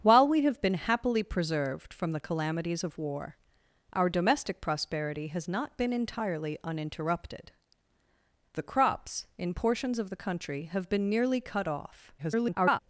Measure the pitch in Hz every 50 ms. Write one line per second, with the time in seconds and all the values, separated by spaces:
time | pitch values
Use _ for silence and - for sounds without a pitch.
0 | - 214 226 247 277 285 311 320 277 294 240 - - 190 190 160 - - 226 240
1 | - 247 240 220 208 - - 185 170 156 160 151 143 135 135 160 - - - -
2 | 185 165 160 151 - - 170 160 156 156 160 165 160 170 170 165 - 165 - -
3 | 156 147 143 143 - - - _ _ _ _ _ _ _ _ _ _ _ - 190
4 | 180 180 170 180 175 208 285 285 - - 185 _ - 170 151 147 - _ 170 151
5 | 151 147 151 151 151 156 147 180 156 - 180 214 294 - _ - 247 247 240 240
6 | 240 - - - 220 202 170 151 156 151 151 - - 165 160 156 151 156 - -
7 | 156 160 170 - - - - - - - _ _ _ _ _ _ _ _ _ _
8 | _ _ _ _ _ _ _ _ _ _ - 160 - - - 262 269 226 - -
9 | - - - - - _ _ - 180 175 180 - - 226 240 - - 254 247 226
10 | 208 185 196 - - 196 175 175 - - 143 139 156 156 185 196 180 175 208 202
11 | 202 202 208 226 247 262 254 254 247 - - 202 190 165 147 147 - - - -
12 | - - - _ 143 160 143 233 240 233 170 185 185 285 247 - _